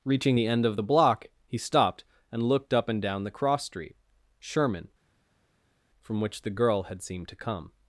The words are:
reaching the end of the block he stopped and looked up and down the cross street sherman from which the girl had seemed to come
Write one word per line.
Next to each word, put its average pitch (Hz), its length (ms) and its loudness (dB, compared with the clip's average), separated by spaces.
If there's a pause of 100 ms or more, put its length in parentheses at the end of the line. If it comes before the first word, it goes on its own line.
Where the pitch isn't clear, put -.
reaching 131 340 2
the 117 120 4
end 117 180 2
of 107 120 2
the 107 80 -2
block 131 440 4 (200)
he - 100 -6
stopped 110 480 0 (260)
and 117 120 -4
looked 131 320 0
up 120 160 2
and 110 120 -2
down 98 220 -2
the 101 80 -6
cross 143 340 0
street 82 300 -12 (440)
sherman 127 500 -2 (1120)
from 107 200 -4
which 107 220 -4
the 113 80 -6
girl 104 340 0
had 92 180 -12
seemed 90 260 -10
to - 80 -18
come 90 340 -8 (180)